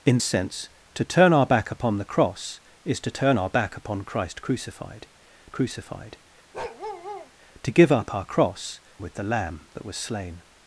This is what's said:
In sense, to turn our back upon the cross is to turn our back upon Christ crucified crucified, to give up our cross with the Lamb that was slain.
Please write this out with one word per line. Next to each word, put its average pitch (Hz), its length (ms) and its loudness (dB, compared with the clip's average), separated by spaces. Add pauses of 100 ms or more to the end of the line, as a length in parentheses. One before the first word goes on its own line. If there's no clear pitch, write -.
In 123 180 6
sense, - 460 -2 (280)
to 120 100 -2
turn 175 260 8
our 139 140 8
back 117 260 2
upon 110 260 0
the 101 80 -4
cross - 540 0 (240)
is 151 160 -2
to - 120 -6
turn 135 260 2
our 92 100 0
back 107 300 -2
upon 98 260 -6
Christ - 380 -4
crucified - 680 -6 (440)
crucified, 110 640 -6 (1500)
to - 80 -2
give 156 220 6
up 113 200 0
our 98 120 -6
cross - 540 -2 (200)
with 87 140 -12
the 104 100 -8
Lamb 90 500 -4
that - 120 -12
was 98 120 -12
slain. 92 440 -10 (240)